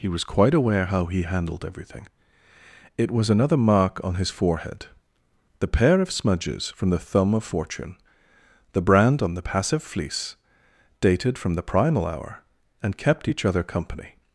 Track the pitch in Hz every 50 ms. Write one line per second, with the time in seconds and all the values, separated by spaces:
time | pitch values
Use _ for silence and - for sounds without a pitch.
0 | - 98 85 82 - - - - 98 131 170 160 127 117 104 98 92 87 98 92
1 | 87 85 92 92 85 85 92 90 85 82 82 85 - 95 92 - - - - 113
2 | 107 - _ _ _ _ _ _ _ _ _ - - - - - - - _ -
3 | 117 113 117 117 107 107 107 104 127 151 170 139 117 110 104 98 92 92 - -
4 | - 92 87 90 92 - - - 101 87 82 78 - - - - - - - _
5 | _ _ _ _ _ _ _ _ _ _ _ _ - - - - 113 143 180 190
6 | 185 - - - - 107 92 82 - - 53 50 - - - - 95 92 90 82
7 | - - - 101 95 98 107 110 - - - 85 78 - - - - - 92 _
8 | _ _ _ _ _ _ _ _ _ _ _ _ _ _ - 95 87 98 98 98
9 | 107 120 143 143 - 87 87 90 - - - 95 98 - 156 156 - - - 95
10 | 73 69 - - - - - _ _ _ _ _ _ _ _ _ _ _ _ _
11 | - 98 92 90 - 127 127 - - 95 82 85 - - - 92 120 160 160 110
12 | 82 85 82 67 - - - - _ _ _ _ _ _ _ _ - 104 95 -
13 | - 143 156 151 - - - - - 101 90 90 85 - - 87 82 - - -
14 | - - _ _ _ _